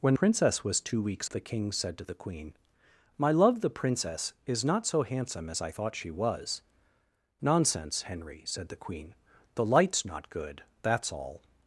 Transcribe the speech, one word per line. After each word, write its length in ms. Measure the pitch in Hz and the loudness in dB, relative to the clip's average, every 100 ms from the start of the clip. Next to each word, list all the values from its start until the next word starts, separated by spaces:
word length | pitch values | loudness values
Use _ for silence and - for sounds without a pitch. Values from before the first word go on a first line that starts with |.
When 140 | 135 135 | 4 6
Princess 460 | 202 226 143 - | 4 6 2 2
was 160 | 104 - | -2 -2
two 240 | - 113 | 0 0
weeks 260 | 104 95 - | 0 -4 -6
the 100 | - | -8
King 320 | - 113 104 | -4 -4 -2
said 260 | - 92 80 | -2 -6 -8
to 60 | |
the 160 | 82 87 | -10 -10
Queen: 360 | 104 82 78 - _ _ _ _ _ - | -10 -10 -12 -16 _ _ _ _ _ 0
'My 140 | 147 | 2
love 300 | 156 208 240 | 6 6 6
the 80 | 139 | -2
Princess 640 | - 131 123 85 80 - _ - | 0 0 0 -2 -6 -8 _ -4
is 180 | 120 | -2
not 200 | 131 202 | 0 0
so 180 | 226 160 | 0 0
handsome 460 | 127 131 123 87 80 | 0 -4 -4 -6 -6
as 120 | 80 | -6
I 100 | 82 | -6
thought 260 | - 110 | -4 -6
she 140 | - 87 | -4 -10
was.' 540 | 80 113 92 - - _ _ _ _ _ _ _ _ | -2 -2 -2 -6 -10 _ _ _ _ _ _ _ _
'Nonsense, 720 | 143 165 156 90 76 - - | 2 4 4 0 -6 -8 -6
Henry,' 360 | 87 80 69 - | -8 -8 -12 -10
said 220 | - 87 | -8 -8
the 120 | - | -12
Queen, 340 | - 80 78 - _ _ _ | -10 -10 -10 -20 _ _ _
'the 100 | - | -2
light's 420 | 110 135 185 - 98 | 6 6 6 0 -4
not 240 | 76 - | -10 -8
good, 320 | 85 71 71 - _ | -8 -8 -10 -20 _
that's 320 | 110 117 - | 0 2 0
all.' 300 | 76 67 80 _ _ | -8 -10 -12 _ _